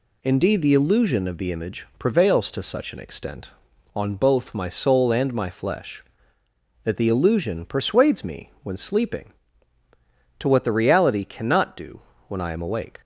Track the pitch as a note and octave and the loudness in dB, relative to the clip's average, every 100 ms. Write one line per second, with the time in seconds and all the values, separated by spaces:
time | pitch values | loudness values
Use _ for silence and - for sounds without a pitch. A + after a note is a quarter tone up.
0 | _ _ C3+ C3 F#3 G#3 D3 C#3 D3 A3 | _ _ 0 2 4 2 4 4 4 2
1 | G#3+ A#2 F#2 E2+ F#2 E2+ E2+ - - _ | 2 0 -2 -4 -4 -4 -8 -10 -18 _
2 | B2+ B2 G3 D3 - - - D2+ - - | -2 2 4 2 0 -6 -6 -8 -10 -14
3 | - - - C#2 - _ _ _ _ G#2 | -14 -12 -10 -12 -16 _ _ _ _ -6
4 | G2+ G2 C3+ C3 - G#2+ F#2 - C#3 C3 | -4 2 2 2 -2 -8 -6 -2 2 4
5 | B2+ A#2 C3+ A#2 F#2 - G2 - - - | 4 2 0 -2 -6 -6 -8 -8 -12 -18
6 | _ _ _ _ _ _ _ _ - G#2 | _ _ _ _ _ _ _ _ -4 0
7 | A2+ A#2 F3+ A3+ A#2 E2 E2+ C3 - A3+ | 2 4 4 2 -2 -6 -4 -4 0 4
8 | D4+ A3+ F2+ D2 - _ G#2 F#2 - G3+ | 4 2 -6 -10 -14 _ -10 -8 -2 -2
9 | A#3+ D2 - _ _ _ _ _ _ _ | -2 -6 -10 _ _ _ _ _ _ _
10 | _ _ _ _ C#3 C3 B2 A2 A2+ F3+ | _ _ _ _ 2 2 4 2 4 4
11 | E3 G#2 G2 - A2+ F3 - - D2+ - | 4 0 -6 -6 0 0 0 -6 -16 -16
12 | _ _ _ G2 F2 E2 E2+ A2 E2 - | _ _ _ -6 -4 -4 -4 -6 -8 -16